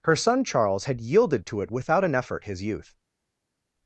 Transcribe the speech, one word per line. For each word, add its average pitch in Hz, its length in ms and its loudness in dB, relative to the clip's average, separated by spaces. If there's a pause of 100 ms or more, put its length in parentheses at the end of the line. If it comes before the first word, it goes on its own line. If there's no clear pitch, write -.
Her 160 120 4
son 254 280 2
Charles 101 420 0
had 123 180 -4
yielded 143 460 2
to 104 160 -4
it 92 100 -6
without 156 340 0
an 165 100 0
effort 123 300 -4
his 95 180 -8
youth. 98 340 -8 (880)